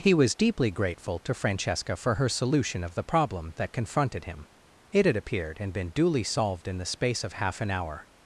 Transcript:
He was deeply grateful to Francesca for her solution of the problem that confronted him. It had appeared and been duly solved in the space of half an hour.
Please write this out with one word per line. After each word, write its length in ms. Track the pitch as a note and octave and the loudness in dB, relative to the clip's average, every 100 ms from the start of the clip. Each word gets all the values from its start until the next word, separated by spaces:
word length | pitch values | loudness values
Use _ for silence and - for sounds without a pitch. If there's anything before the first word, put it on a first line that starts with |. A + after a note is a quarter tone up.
He 140 | G3 | 6
was 180 | E3+ B2 | 6 6
deeply 380 | - A3+ - A#2+ | 6 2 4 0
grateful 480 | F#2 F#2+ E2+ - E2+ | 2 -2 -2 -6 -6
to 140 | - | -4
Francesca 600 | - A#2 F#2+ - F2 - | -2 0 0 -2 -2 -4
for 200 | F#2 B2+ | -2 0
her 120 | G#2+ C3 | 2 2
solution 560 | - B2+ C#3+ - F#2+ | 0 2 2 0 -4
of 120 | E2+ | -4
the 80 | - | -6
problem 500 | - E3 C#3+ F2+ D#2+ - | 0 2 2 -2 -8 -6
that 140 | F#2 | -6
confronted 540 | - A2 - C#3 F2+ | -4 -2 0 0 -2
him. 220 | - D2+ D2+ - _ _ - | -10 -12 -16 -20 _ _ 0
It 140 | G3 | 4
had 100 | G3 | 4
appeared 420 | G#2+ - G2+ D#2 D#2+ | 2 -2 -4 -4 -6
and 120 | G2 | -6
been 200 | F#2 F2 | -4 -4
duly 320 | C#3 F3 C#3+ | 2 2 2
solved 440 | G2 - G#2+ F2+ - | 0 0 0 -2 -6
in 120 | F#2 | -6
the 80 | F2+ | -6
space 360 | - B2 A#2 | -2 -2 -2
of 100 | F#2+ | -6
half 280 | - G2 - | -2 -2 -2
an 80 | G#2 | -2
hour. 400 | F#2 E2 D2+ - - | -2 -4 -8 -16 -20